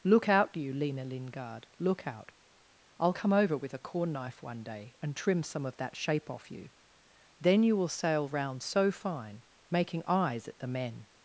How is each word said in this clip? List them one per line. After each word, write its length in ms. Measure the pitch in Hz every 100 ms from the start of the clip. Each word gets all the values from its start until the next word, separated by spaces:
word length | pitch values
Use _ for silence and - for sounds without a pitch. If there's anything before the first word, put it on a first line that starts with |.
"Look 260 | 185 226 208
out, 280 | 196 - 165
you 160 | 139
Lena 320 | 135 147 135
Lingard, 640 | 131 131 127 131 120 113 - _
look 300 | 175 185 -
out! 240 | 110 - _ _ _ _ _ _ -
I'll 160 | 170
come 200 | 180 208
over 260 | 196 202 147
with 160 | 135
a 40 | 131
corn 340 | - 180 170
knife 300 | 139 127 -
one 200 | 135 117
day 320 | 113 107 110 _
and 140 | 147 143
trim 260 | - 180
some 240 | 151 156 135
of 100 | -
that 180 | 127 -
shape 340 | - 151 -
off 200 | 120 -
you. 180 | - - _ _ _ _ _ _ _
Then 240 | 170 202
you 120 | 226 208
will 120 | 175
sail 400 | - 170 151 143
round 340 | 143 139 131
so 320 | - 196 196
fine, 500 | 190 196 151 110 104 _ _ _
making 320 | 170 175 170 160
eyes 420 | 185 165 120 113
at 120 | -
the 60 | 123
men! 400 | 127 123 113 110 _